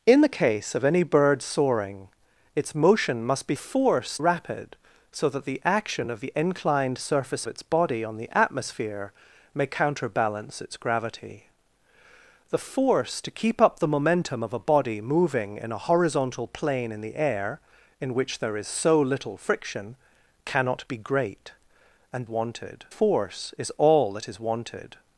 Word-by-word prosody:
In 250 Hz, +5 st, +10 dB
the 305 Hz, -, +7 dB
case 105 Hz, -, 0 dB
of -, -, -2 dB
any 175 Hz, +6 st, +5 dB
bird 145 Hz, -4 st, +4 dB
soaring, 105 Hz, -10 st, -1 dB, 0.5 s
its 150 Hz, -, -2 dB
motion 150 Hz, -, +4 dB
must 135 Hz, +3 st, -1 dB
be 150 Hz, -, -1 dB
force 265 Hz, -, +1 dB
rapid 170 Hz, +1 st, -1 dB, 0.4 s
so -, -, 0 dB
that 140 Hz, -1 st, -6 dB
the 135 Hz, -1 st, -5 dB
action 180 Hz, -, +1 dB
of 120 Hz, -3 st, -7 dB
the 130 Hz, -, -8 dB
inclined 150 Hz, -6 st, 0 dB
surface 140 Hz, -4 st, -2 dB
its -, -, -9 dB
body 160 Hz, -8 st, +1 dB
on 110 Hz, 0 st, -7 dB
the 115 Hz, +2 st, -10 dB
atmosphere 100 Hz, -2 st, -1 dB, 0.4 s
may 140 Hz, -, 0 dB
counterbalance 125 Hz, -8 st, -2 dB
its -, -, -11 dB
gravity. 115 Hz, -1 st, -4 dB, 1.1 s
The -, -, +1 dB
force 265 Hz, -2 st, +1 dB
to -, -, -9 dB
keep 225 Hz, +1 st, -1 dB
up 220 Hz, -3 st, +6 dB
the 170 Hz, -, +2 dB
momentum 150 Hz, -3 st, +1 dB
of 115 Hz, +2 st, -5 dB
a 120 Hz, -, -3 dB
body 130 Hz, -9 st, +2 dB
moving 130 Hz, -, 0 dB
in 115 Hz, -, -8 dB
a 110 Hz, -3 st, -7 dB
horizontal 145 Hz, -9 st, +1 dB
plane 130 Hz, -7 st, -3 dB
in 105 Hz, 0 st, -10 dB
the 110 Hz, 0 st, -9 dB
air 115 Hz, -10 st, -2 dB, 0.4 s
(in 135 Hz, -4 st, -5 dB
which 130 Hz, +1 st, -2 dB
there 105 Hz, -, -3 dB
is 105 Hz, -, -6 dB
so 160 Hz, -2 st, +4 dB
little 135 Hz, -1 st, -2 dB
friction) 110 Hz, +6 st, -4 dB, 0.5 s
cannot 130 Hz, -2 st, 0 dB
be 135 Hz, -, -6 dB
great, 125 Hz, -2 st, -3 dB, 0.6 s
and 125 Hz, -3 st, -8 dB
wanted 115 Hz, +1 st, -6 dB
force -, -, 0 dB
is -, -, -5 dB
all 150 Hz, -9 st, +5 dB
that 105 Hz, +1 st, -9 dB
is -, -, -13 dB
wanted. 115 Hz, 0 st, -6 dB
135 Hz, 155 wpm, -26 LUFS, 115-155 Hz, 1.1 s, In